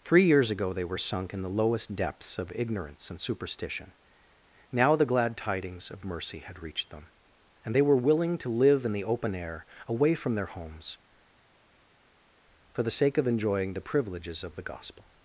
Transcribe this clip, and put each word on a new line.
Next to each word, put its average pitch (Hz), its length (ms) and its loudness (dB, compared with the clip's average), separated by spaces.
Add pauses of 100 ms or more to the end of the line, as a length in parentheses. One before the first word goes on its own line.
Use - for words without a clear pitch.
Three 180 220 6
years 139 260 6
ago 95 220 0
they 90 100 -2
were 87 140 -4
sunk 92 360 -2
in 98 80 -6
the 92 80 -4
lowest 110 460 0
depths - 440 -4
of 85 160 -6
ignorance 104 540 -6
and 87 120 -8
superstition. - 720 -6 (760)
Now 127 240 4
the 151 100 4
glad 117 320 0
tidings 90 540 -6
of 95 140 -12
mercy 85 340 -6
had 82 240 -14
reached - 260 -8
them, 76 200 -16 (540)
and 113 120 -4
they 135 80 6
were 143 140 8
willing 160 440 4
to 123 100 -6
live 127 360 6
in 110 60 0
the 101 120 -2
open 110 320 -2
air, 82 300 -8 (220)
away 139 260 4
from 123 220 -2
their 98 100 -2
homes, 80 520 -12 (1700)
for - 100 -4
the 113 80 0
sake 139 280 2
of 139 80 0
enjoying 101 480 0
the 92 60 -6
privileges 90 640 -4
of 85 100 -10
the - 80 -10
Gospel. - 440 -12 (200)